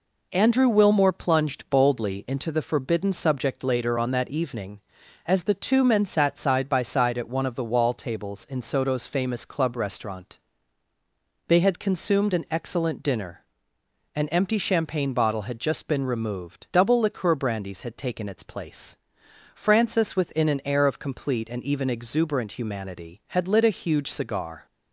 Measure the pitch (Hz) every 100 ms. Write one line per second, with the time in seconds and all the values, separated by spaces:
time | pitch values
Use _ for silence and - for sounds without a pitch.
0 | _ _ _ 180 226 233 262 208 208 208
1 | 190 - - 160 151 - - 135 139 131
2 | 104 98 - 139 - 151 - 151 131 170
3 | 196 185 165 143 139 - 131 123 120 117
4 | 120 127 127 147 165 110 95 104 _ _
5 | - _ - 190 208 196 - 262 254 214
6 | 202 - 147 - 143 131 135 131 123 135
7 | 123 120 117 131 131 120 117 120 120 120
8 | - 110 101 101 - 131 - 139 135 131
9 | - 139 127 120 - - 127 123 101 -
10 | 107 92 92 - _ _ _ _ _ _
11 | _ _ _ _ - 170 190 180 196 185
12 | - 202 208 180 - 160 - 175 165 151
13 | 147 117 92 85 _ _ _ _ _ _
14 | _ 151 151 175 190 220 - 175 160 156
15 | 139 127 110 107 101 120 151 160 - 143
16 | 131 117 113 98 87 - - - 202 240
17 | 214 - 175 151 131 113 98 98 120 -
18 | 131 117 104 95 - 101 85 - - -
19 | _ _ _ - - _ - 214 233 -
20 | - - 175 160 156 143 143 143 143 -
21 | 143 127 - 120 113 123 127 139 131 120
22 | 117 151 165 139 110 - 113 101 95 90
23 | 85 90 _ 175 175 208 226 - 170 151
24 | 139 - 113 104 82 82 _ _ _